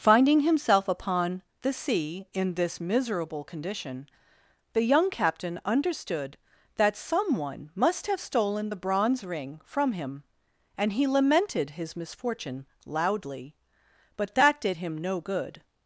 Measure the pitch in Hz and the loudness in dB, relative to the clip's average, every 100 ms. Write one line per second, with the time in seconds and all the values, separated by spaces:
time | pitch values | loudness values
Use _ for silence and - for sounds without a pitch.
0 | 220 226 262 302 294 311 - 196 196 180 | 8 8 8 6 6 2 4 2 4 -4
1 | - 180 175 185 _ _ 269 269 - 196 | 0 0 0 -4 _ _ -4 -4 0 0
2 | 151 180 190 190 185 175 175 - 170 226 | 0 -8 -8 -4 -2 0 -2 -2 0 0
3 | 240 185 156 151 143 165 175 208 143 127 | 0 -4 -4 -8 -8 -8 -6 -8 -8 -10
4 | 143 _ _ _ _ _ _ 226 233 285 | -12 _ _ _ _ _ _ 0 4 4
5 | 381 - 175 - 175 170 - 247 349 320 | 4 2 0 0 -8 -6 0 0 0 -6
6 | - 165 139 - _ _ _ - 208 208 | -4 -4 -4 -12 _ _ _ 2 2 2
7 | - 330 415 208 143 120 151 185 277 359 | -2 0 2 0 -2 -8 -12 2 2 2
8 | - 392 - 254 202 208 214 202 190 190 | -4 -4 0 0 0 -2 -4 -4 0 2
9 | 220 254 185 165 135 156 _ 277 285 190 | 2 0 -4 -6 -6 -12 _ -2 0 0
10 | 135 139 _ _ _ _ _ - 208 202 | -6 -8 _ _ _ _ _ -4 -2 0
11 | 277 277 277 302 415 190 143 147 160 170 | 2 2 4 4 2 -2 -4 -6 -8 -8
12 | 165 - 247 226 147 131 135 _ - 151 | -12 -8 -8 -6 -8 -10 -12 _ -8 -2
13 | 175 208 143 135 131 _ _ _ _ _ | -2 -2 -6 -12 -14 _ _ _ _ _
14 | _ - 202 - 294 285 202 170 175 156 | _ -8 -4 4 4 4 -4 -4 -6 -4
15 | 175 190 165 190 127 - _ _ | -4 -4 -2 -4 -4 -12 _ _